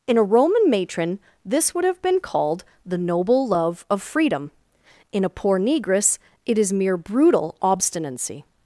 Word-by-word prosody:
In 245 -2 +3
a 225 - +6
Roman 305 - +4
matron 180 - -2 0.2
this 285 +11 +1
would 355 0 -3
have 370 0 0
been 370 0 +2
called 165 - -3 0.2
the 180 -1 -4
noble 180 +10 +1
love 170 -2 -1
of 205 -1 -1
freedom: 285 - -1 0.6
in 200 -3 -1
a 185 - 0
poor 195 0 0
negress 205 -4 +2 0.3
it 235 -2 -1
is 210 -3 +2
mere 190 -1 0
brutal 200 - +2
obstinacy. 165 -7 -2
195 Hz, 160 wpm, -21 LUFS, 175-265 Hz, 0.6 s, a